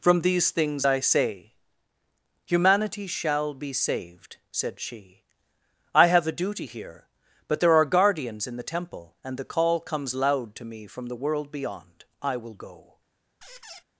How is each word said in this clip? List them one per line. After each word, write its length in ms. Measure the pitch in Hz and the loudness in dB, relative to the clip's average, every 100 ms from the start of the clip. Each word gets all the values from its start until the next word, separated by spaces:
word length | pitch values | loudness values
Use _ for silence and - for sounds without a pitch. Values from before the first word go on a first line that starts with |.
"From 200 | 180 175 | 4 4
these 280 | 180 180 - | 2 0 0
things, 380 | - 151 143 | 0 -2 0
I 160 | 139 135 | 0 0
say 520 | - 151 123 98 87 _ _ _ _ _ _ _ _ _ - | 2 2 2 -4 -16 _ _ _ _ _ _ _ _ _ -2
Humanity 580 | 175 185 202 214 208 | 2 4 4 0 -6
SHALL 480 | 196 - 160 147 151 | -8 -4 -2 0 -2
be 200 | 135 143 | -6 -8
saved!" 640 | 131 - 123 87 87 - - _ | -4 -2 -2 -4 -16 -20 -20 _
said 300 | - 123 107 | -6 -6 -6
she. 460 | - 113 95 92 _ _ _ _ _ _ _ | -12 -12 -18 _ _ _ _ _ _ _ _
"I 140 | 151 170 | 6 8
have 180 | 180 | 6
a 140 | 156 143 | 2 -2
duty 280 | 190 208 135 | -6 -4 -10
here, 420 | 120 92 85 _ _ _ _ - | -10 -12 -14 _ _ _ _ -4
but 100 | 151 | 2
there 160 | 170 | 6
are 220 | 160 147 180 | 6 6 4
guardians 500 | 202 170 120 107 131 | 4 2 -6 -8 -8
in 80 | |
the 160 | 120 120 | -8 -6
Temple, 460 | 170 175 90 85 _ | -6 -6 -12 -14 _
and 120 | 131 131 | -10 -8
the 140 | - | -4
call 300 | - 165 170 | 0 2 0
comes 340 | - 151 135 | -2 -6 -4
loud 400 | 127 139 143 117 | 0 0 0 -2
to 100 | - | -12
me 220 | 120 113 104 | -12 -12 -12
from 200 | - 123 | -10 -8
the 120 | 120 | -4
world 320 | 143 151 143 | -2 -4 -4
beyond. 540 | 143 131 95 87 _ - _ | -6 -6 -8 -14 _ -20 _
I 140 | 143 127 | -4 -4
will 180 | 113 | -6
go!" 400 | 101 104 87 - _ _ _ _ _ - 698 880 659 _ | -14 -14 -16 -20 _ _ _ _ _ -20 -20 -20 -20 _